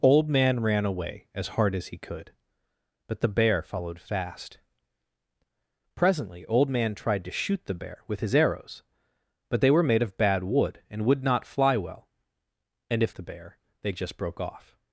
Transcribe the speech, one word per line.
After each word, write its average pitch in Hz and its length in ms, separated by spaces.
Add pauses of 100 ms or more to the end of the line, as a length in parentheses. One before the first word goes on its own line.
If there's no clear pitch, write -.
Old 147 240
Man 131 340
ran 107 220
away 90 520
as 95 140
hard 101 260
as 90 120
he 87 100
could, - 340 (720)
but 110 140
the - 80
bear 107 340
followed 87 380
fast. - 580 (1400)
Presently, 127 540
Old 135 240
Man 113 240
tried 101 280
to 95 80
shoot - 340
the 95 100
bear 87 320
with 104 120
his 104 140
arrows, 131 480 (680)
but 113 140
they 131 80
were 160 140
made 117 180
of 113 160
bad 98 260
wood 98 460
and 107 160
would 131 180
not 131 220
fly 135 320
well, 90 320 (800)
and 113 140
if 107 100
the - 80
bear, 85 340 (240)
they 101 120
just 90 260
broke 87 220
off. - 360 (160)